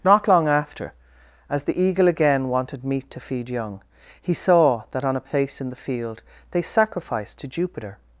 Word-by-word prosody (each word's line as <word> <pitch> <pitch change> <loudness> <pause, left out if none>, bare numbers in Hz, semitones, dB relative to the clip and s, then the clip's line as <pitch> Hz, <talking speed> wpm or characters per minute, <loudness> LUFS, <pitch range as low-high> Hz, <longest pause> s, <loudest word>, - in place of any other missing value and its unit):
Not 205 +3 +6
long 175 -5 +6
after, 145 0 -1 0.6
as 145 - -2
the - - -3
Eagle 185 0 +4
again 145 -6 +3
wanted 130 +1 -3
meat 135 0 -4
to - - -10
feed 125 -1 -7
young, 110 -5 -6 0.4
he 175 - -1
saw 160 - +5
that 130 +1 -4
on 135 -1 +1
a 130 - -3
place 140 -1 -2
in 130 - -5
the 125 - -10
field 120 -3 -7 0.3
they 175 - +1
sacrificed 180 - -1
to - - -7
Jupiter. 130 - -6
140 Hz, 185 wpm, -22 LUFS, 125-175 Hz, 0.6 s, Not